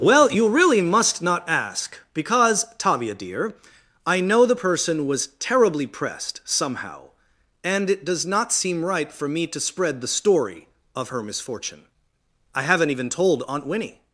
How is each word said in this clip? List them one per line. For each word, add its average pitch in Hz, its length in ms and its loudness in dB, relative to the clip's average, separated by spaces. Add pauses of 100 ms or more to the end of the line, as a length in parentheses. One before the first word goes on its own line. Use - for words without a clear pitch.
"Well, 196 300 6
you 214 160 4
really 262 340 4
must 185 400 2
not 175 260 -2
ask, 123 520 -4 (160)
because, 226 500 2 (140)
Tavia, 120 340 0
dear, 101 400 -8 (500)
I 180 160 0
know 220 280 4
the 240 80 2
person 170 540 0
was 139 200 -2 (140)
terribly 190 460 2
pressed, - 580 -8
somehow, 95 640 -6 (560)
and 196 240 0
it 190 160 -2
does 165 220 -4
not 214 260 -2
seem 170 320 -2
right 170 260 -4
for - 160 -8
me 160 200 -2
to 151 120 -10
spread 143 440 -4
the 123 40 -6
story 120 600 0 (260)
of 127 140 -8
her 123 160 -8
misfortune. 104 600 -10 (720)
I 135 100 -4
haven't 165 280 2
even 127 180 -4
told 156 380 0
Aunt 139 200 -6
Winnie." 190 340 -6 (120)